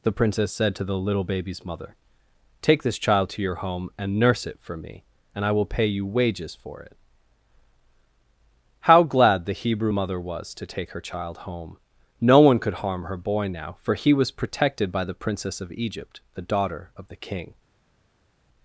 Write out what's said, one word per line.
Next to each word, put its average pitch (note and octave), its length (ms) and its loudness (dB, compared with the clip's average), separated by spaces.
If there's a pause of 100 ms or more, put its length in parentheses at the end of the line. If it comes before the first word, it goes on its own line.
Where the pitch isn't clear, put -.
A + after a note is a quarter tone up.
The A2+ 80 0
princess G#2+ 400 0
said G#2 240 0
to - 80 -6
the F#2+ 140 -2
little G2 260 -2
baby's F#2 400 -6
mother: D#2+ 320 -10 (640)
"Take D#3 200 4
this A#2 160 -2
child G2 340 2
to - 100 -8
your F#2 140 -2
home F2+ 440 -6
and G2 200 -2
nurse A#2+ 280 4
it - 120 -12
for - 160 -10
me, - 280 -14 (320)
and G2+ 100 -2
I G#2 60 2
will G#2 160 2
pay - 180 0
you G2+ 220 -2
wages G#2 480 -2
for C#2+ 260 -16
it." - 160 -20 (1900)
How E3 180 10
glad A#2+ 420 4
the G2 80 -2
Hebrew A2 400 -2
mother F#2 300 -2
was E2+ 340 -10
to - 100 -10
take F2+ 260 -8
her D#2+ 100 -10
child E2+ 380 -10
home! E2+ 400 -12 (420)
No B2+ 180 8
one C3 220 8
could F#2+ 140 -2
harm F#2 300 -6
her F#2 120 -8
boy G2+ 320 -2
now, D#2+ 320 -10
for A2+ 140 0
he D3 180 2
was C3+ 180 2
protected A2 640 -2
by F#2+ 100 -2
the F2+ 160 -8
princess G2+ 400 -6
of F2 140 -10
Egypt, - 480 -8 (140)
the F#2 80 -10
daughter F2+ 520 -4
of - 140 -18
the - 80 -16
king. - 380 -10 (1120)